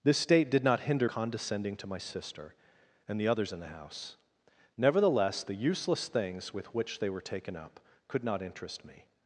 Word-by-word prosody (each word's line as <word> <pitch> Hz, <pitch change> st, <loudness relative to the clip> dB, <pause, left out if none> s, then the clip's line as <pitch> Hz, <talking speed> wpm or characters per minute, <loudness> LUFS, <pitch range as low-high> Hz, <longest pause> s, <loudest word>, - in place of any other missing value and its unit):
This 145 Hz, 0 st, +6 dB
state 155 Hz, 0 st, +6 dB
did 135 Hz, 0 st, +4 dB
not 125 Hz, -3 st, +5 dB
hinder 140 Hz, -5 st, +2 dB
condescending 110 Hz, -3 st, -2 dB
to 100 Hz, -, -12 dB
my 95 Hz, -1 st, -7 dB
sister, 75 Hz, -3 st, -9 dB, 0.5 s
and 105 Hz, +1 st, -3 dB
the 110 Hz, -, +1 dB
others 110 Hz, -5 st, +1 dB
in 90 Hz, -, -9 dB
the 85 Hz, -, -11 dB
house. 75 Hz, -2 st, -11 dB, 0.6 s
Nevertheless, 125 Hz, -, +4 dB
the 100 Hz, -, -6 dB
useless 160 Hz, -, 0 dB
things 90 Hz, 0 st, -4 dB
with 100 Hz, -2 st, -9 dB
which 115 Hz, -1 st, -3 dB
they -, -, -1 dB
were 95 Hz, -1 st, -6 dB
taken 95 Hz, 0 st, -8 dB
up 80 Hz, 0 st, -15 dB, 0.3 s
could -, -, -3 dB
not 100 Hz, -5 st, -2 dB
interest 90 Hz, -2 st, -10 dB
me. -, -, -21 dB
105 Hz, 190 wpm, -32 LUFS, 95-135 Hz, 0.6 s, This